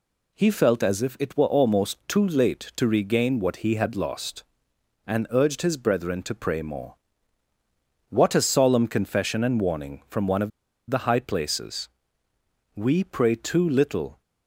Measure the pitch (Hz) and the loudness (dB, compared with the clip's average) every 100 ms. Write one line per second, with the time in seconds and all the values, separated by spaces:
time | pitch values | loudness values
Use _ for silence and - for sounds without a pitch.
0 | _ _ _ _ 214 202 131 120 101 98 | _ _ _ _ 0 4 2 4 0 0
1 | 127 - 139 - 143 143 123 101 101 - | -4 -4 -6 0 2 4 4 2 0 -6
2 | - 202 196 147 117 - - - 120 107 | -4 0 0 2 0 0 -12 -4 0 0
3 | 101 117 120 131 90 - 110 110 107 110 | 0 0 0 0 -2 -2 -4 0 -2 0
4 | 78 60 - - _ _ _ _ _ _ | -4 -4 -12 -14 _ _ _ _ _ _
5 | - 110 110 123 147 139 175 147 113 95 | -4 -4 0 0 0 0 -4 -2 0 0
6 | 85 90 - 113 - 80 78 71 64 - | -2 -6 -6 -6 -4 -4 -6 -10 -12 -18
7 | _ _ _ _ _ _ _ _ _ _ | _ _ _ _ _ _ _ _ _ _
8 | _ 104 180 165 - - 131 123 117 113 | _ 2 4 4 2 4 4 4 2 -2
9 | 95 101 95 110 123 120 92 78 69 69 | -2 -2 -2 -2 -2 0 0 -2 -8 -14
10 | _ 113 98 95 104 _ _ _ - 127 | _ -4 -2 0 -2 _ _ _ -6 -2
11 | - 123 - 92 76 - 55 - - _ | 0 0 0 -4 -4 -6 -8 -12 -14 _
12 | _ _ _ _ _ _ _ - 113 170 | _ _ _ _ _ _ _ -4 0 0
13 | 190 - 117 113 - 165 175 131 143 90 | -2 0 0 0 -2 0 2 2 0 -2
14 | 71 - _ _ | -6 -12 _ _